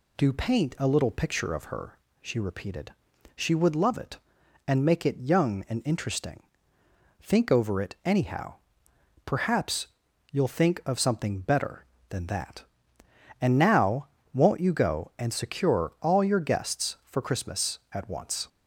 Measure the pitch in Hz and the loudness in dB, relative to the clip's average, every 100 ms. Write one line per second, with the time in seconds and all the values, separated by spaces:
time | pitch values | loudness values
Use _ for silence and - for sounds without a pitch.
0 | _ - 143 131 - 254 143 - 139 147 | _ 0 0 0 0 0 0 0 2 4
1 | 127 - 160 - - 78 - - - _ | 2 0 -4 -2 -4 -6 -6 -10 -10 _
2 | _ _ - 117 95 - 104 87 - - | _ _ -8 -4 -4 -6 -10 -10 -12 -18
3 | _ _ - - - 160 175 151 214 - | _ _ -20 -8 -2 2 2 2 0 -2
4 | - - _ _ _ _ - 135 143 170 | -12 -16 _ _ _ _ 0 2 4 2
5 | 143 98 123 185 135 101 - 113 143 165 | 0 -4 2 2 2 -2 -4 -4 -2 -2
6 | - - 80 - _ _ _ _ _ _ | -2 -6 -8 -14 _ _ _ _ _ _
7 | _ _ - 214 233 123 110 98 101 - | _ _ 0 2 4 2 2 -2 -4 -6
8 | 170 202 - - - - _ _ _ _ | 0 0 0 -6 -10 -16 _ _ _ _
9 | _ _ - 135 - 233 - - - _ | _ _ -6 -4 0 0 0 -6 -6 _
10 | _ _ _ 139 131 - 165 175 - 123 | _ _ _ -2 -2 2 2 2 -4 0
11 | 131 113 107 98 95 143 - - _ _ | 0 0 -4 -4 0 0 0 -10 _ _
12 | _ 95 87 98 - - _ _ _ _ | _ -8 -4 -6 -6 -16 _ _ _ _
13 | _ _ - - 127 127 180 190 98 127 | _ _ -20 -2 2 6 6 6 4 0
14 | - _ _ 131 175 - 185 160 101 78 | -6 _ _ 4 4 4 0 2 2 0
15 | 87 - 117 - - - 180 104 85 _ | -6 -6 -6 -4 -8 -2 2 2 0 _
16 | 160 190 196 202 147 - - - - - | 0 2 2 0 0 -2 -2 -6 -8 -8
17 | _ 139 - 131 - 98 - - _ 104 | _ -6 -2 -4 -4 -6 -6 -6 _ -12
18 | 98 73 - - - _ | -8 -10 -8 -10 -10 _